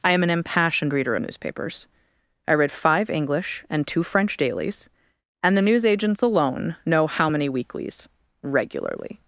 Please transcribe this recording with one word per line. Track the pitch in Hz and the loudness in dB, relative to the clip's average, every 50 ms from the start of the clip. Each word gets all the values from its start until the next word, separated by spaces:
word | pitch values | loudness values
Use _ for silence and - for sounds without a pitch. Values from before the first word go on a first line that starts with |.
| - | 2
I | 180 180 | 4 4
am | 180 175 | 4 4
an | 170 | 2
impassioned | 170 170 165 - - 180 165 165 - - 151 147 143 | 2 0 -2 0 2 2 2 2 0 0 0 0 0
reader | 139 131 127 113 85 | 0 0 0 0 -2
newspapers. | - - - - - - - - - - - - - _ _ _ _ _ _ _ _ _ _ _ _ - | -2 -6 -8 -8 -10 -8 -8 -6 -8 -8 -8 -10 -14 _ _ _ _ _ _ _ _ _ _ _ _ 0
I | 156 | 2
read | 151 147 143 | 2 2 0
five | - - - 160 156 175 214 160 | -2 0 2 2 2 2 0 -2
English | - 156 147 139 143 165 190 - - - - _ | -2 -2 0 0 -2 -2 -2 -6 -12 -12 -8 _
and | 156 151 143 | -2 -2 -2
two | - - 165 | 0 -2 -2
French | 170 - - 196 202 208 - | -2 2 2 2 2 2 0
dailies, | - 147 123 107 90 78 - 202 - - _ _ _ _ _ _ _ _ _ _ _ | -2 -2 -2 -2 -4 -4 -6 -6 -10 -16 _ _ _ _ _ _ _ _ _ _ _
and | - 180 196 | 2 2 4
the | 196 | 4
news | 196 208 233 240 226 | 4 4 4 4 4
agents | 220 208 202 214 208 208 - | 2 2 2 2 -2 0 2
alone | 247 240 220 170 147 131 131 - 95 170 160 - _ | 0 2 4 4 2 2 0 -2 -4 -6 -6 -6 _
know | 170 165 160 156 | 2 2 2 2
how | 151 - - 165 156 | 2 2 0 0 2
many | 151 147 143 | 2 0 0
weeklies, | 139 131 127 120 _ - - - - - - - _ _ _ _ _ _ _ | 0 -2 -4 -6 _ -8 -8 -8 -8 -10 -12 -18 _ _ _ _ _ _ _
regularly. | - 143 135 131 107 - - 69 50 50 50 50 50 - - _ _ | -8 0 0 0 0 0 -6 -6 -6 -6 -6 -8 -10 -14 -14 _ _